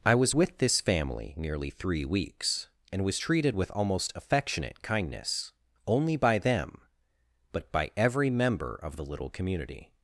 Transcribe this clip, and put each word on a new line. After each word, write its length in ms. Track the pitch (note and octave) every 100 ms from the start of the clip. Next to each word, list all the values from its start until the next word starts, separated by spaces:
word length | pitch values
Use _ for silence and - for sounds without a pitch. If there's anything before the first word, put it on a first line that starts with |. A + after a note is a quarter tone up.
I 120 | G#2+
was 200 | A#2+ B2+
with 260 | C#3 F#3 -
this 200 | B2+ -
family 540 | - F2 C#2 A#1 G#1+
nearly 340 | C#2+ D#2+ D2+ C#2+
three 360 | - F#2+ E2
weeks, 640 | C#2 G2 - _ - - - _ _
and 140 | F#2+
was 160 | F#2+ -
treated 400 | - E3 D3
with 160 | G#2 F#2
almost 400 | G#2 G2+ F#2 - -
affectionate 680 | - C#3 - - C#2 -
kindness, 720 | - A2 - G#2 - - - _ _ _ -
only 300 | A#2+ D#3+ D#3
by 220 | A#2+ G#2+
them, 420 | B2+ A#2 C#2 - _ _ _ _ _ _ _
but 180 | E2+ -
by 220 | D#2 D2+ -
every 320 | A#2+ B2+ C#3
member 460 | A#2+ B2 G2+ C2
of 220 | G1+ D#2+ D2+
the 80 |
little 260 | C#2+ C#2+ C2
community. 600 | - F#2 F2+ C#2 C2+ - _